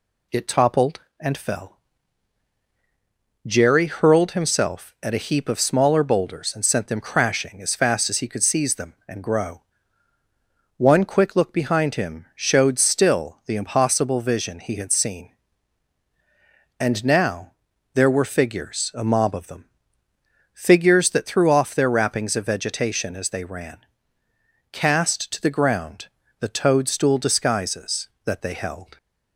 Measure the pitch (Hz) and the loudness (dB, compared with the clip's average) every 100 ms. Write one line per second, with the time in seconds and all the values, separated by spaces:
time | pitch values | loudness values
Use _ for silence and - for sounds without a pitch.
0 | _ _ _ 120 - - 123 - 131 - | _ _ _ -6 -2 2 4 4 0 -4
1 | _ _ 147 139 - 98 92 _ _ _ | _ _ -6 -6 -6 -8 -10 _ _ _
2 | _ _ _ _ _ _ _ _ _ _ | _ _ _ _ _ _ _ _ _ _
3 | _ _ _ _ 113 107 120 147 165 - | _ _ _ _ -2 4 4 4 0 2
4 | 160 160 175 190 160 - 92 90 - _ | 4 4 2 -2 -2 0 -2 -4 -18 _
5 | 117 120 - 147 - 113 - 131 139 156 | -4 -4 -2 -4 -2 -4 -2 2 2 2
6 | 143 107 92 85 - 107 104 123 104 110 | 2 0 0 -8 -10 -4 0 0 -2 -8
7 | - 160 117 98 - 95 95 - 127 110 | -2 0 0 -2 -10 -10 -10 0 0 0
8 | - - 117 113 - 160 143 - 85 _ | -2 -4 -6 -2 -2 0 -2 -4 -8 _
9 | - 95 95 110 92 85 _ _ _ _ | -16 -10 -2 -2 -2 -10 _ _ _ _
10 | _ _ _ _ _ _ _ _ 127 165 | _ _ _ _ _ _ _ _ 6 6
11 | 196 - 196 180 165 - 139 160 151 - | 4 0 2 0 0 -4 -2 0 0 -4
12 | 90 80 - - - 139 135 127 - - | -8 -8 -18 -8 2 4 4 2 0 4
13 | 190 104 78 - - 107 95 135 131 - | 2 2 -2 -12 -8 -6 0 2 2 2
14 | 135 131 117 117 - 87 - 101 95 - | 0 -2 0 -2 -4 -10 -10 -8 -4 -2
15 | 117 90 90 _ _ _ _ _ _ _ | -2 -6 -16 _ _ _ _ _ _ _
16 | _ _ _ _ _ _ _ _ 123 110 | _ _ _ _ _ _ _ _ -2 0
17 | 123 156 160 87 87 _ _ _ _ 131 | 2 2 2 -6 -16 _ _ _ _ 4
18 | 131 131 131 - 123 104 - - - 120 | 4 4 0 0 0 -2 -10 -8 -8 -4
19 | 113 113 110 92 - 82 _ _ _ _ | 0 2 2 -2 -12 -20 _ _ _ _
20 | _ _ _ _ _ - - 175 175 180 | _ _ _ _ _ -6 4 6 6 4
21 | 175 165 - 190 170 147 135 - 131 117 | 2 -2 -2 0 4 2 2 0 2 2
22 | 107 110 107 117 104 104 107 - 117 101 | 0 -2 -4 -4 -2 -4 -4 -4 -4 -4
23 | 95 92 95 95 90 90 85 78 _ _ | -8 -8 -8 -8 -10 -12 -14 -18 _ _
24 | _ _ _ _ _ _ _ - 156 151 | _ _ _ _ _ _ _ -2 0 2
25 | 170 - - - 156 143 143 104 78 - | 0 -4 -8 -4 -2 2 0 0 -6 -16
26 | - _ _ _ 117 - 143 135 131 - | -20 _ _ _ -8 0 2 2 0 0
27 | 143 135 131 - 135 110 90 - - - | 0 2 0 0 0 -2 -4 -8 -8 -10
28 | - _ - 92 90 90 87 78 92 - | -10 _ -8 -6 -6 -8 -10 -10 -18 -20
29 | _ _ _ | _ _ _